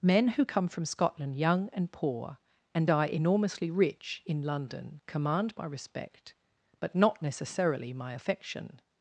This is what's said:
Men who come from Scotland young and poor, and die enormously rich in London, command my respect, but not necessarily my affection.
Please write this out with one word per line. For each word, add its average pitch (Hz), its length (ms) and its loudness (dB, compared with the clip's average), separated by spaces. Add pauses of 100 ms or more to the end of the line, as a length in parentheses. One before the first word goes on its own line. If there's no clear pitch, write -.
Men 202 280 6
who 254 160 2
come 185 220 0
from 170 180 -4
Scotland 143 500 -2
young 170 380 2
and 175 180 -2
poor, 127 460 -4 (360)
and 160 140 4
die 151 220 4
enormously 175 640 0
rich 170 560 0
in 151 160 -2
London, 143 640 -6
command 160 500 -2
my - 80 -8
respect, - 720 -12 (460)
but - 140 -4
not 208 260 4
necessarily 135 720 -2
my 127 220 -8
affection. - 680 -8 (200)